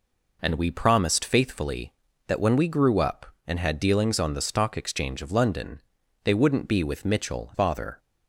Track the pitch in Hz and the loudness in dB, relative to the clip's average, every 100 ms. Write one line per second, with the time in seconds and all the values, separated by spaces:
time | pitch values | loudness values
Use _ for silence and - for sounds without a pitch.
0 | _ _ _ _ 82 80 85 - 113 113 | _ _ _ _ -2 0 -2 0 2 4
1 | 82 - - 117 127 - 73 62 60 _ | 2 -2 2 2 2 -4 -6 -6 -10 _
2 | _ _ - - 107 127 170 156 135 98 | _ _ -4 0 2 2 2 2 4 4
3 | 71 - - _ - 85 87 73 95 101 | 0 -2 -20 _ -6 -2 -2 0 2 2
4 | 110 110 80 71 - - 107 - - - | 2 0 -2 -2 -4 -2 -2 -4 -8 -6
5 | 69 65 73 104 123 80 50 - _ _ | -6 -6 -2 2 2 0 -8 -14 _ _
6 | _ _ - 104 147 139 - 104 76 69 | _ _ 0 2 2 2 0 0 0 -2
7 | 95 104 - 62 58 - 95 - - - | -2 -2 -2 -8 -6 -2 0 -2 -8 -14
8 | _ _ | _ _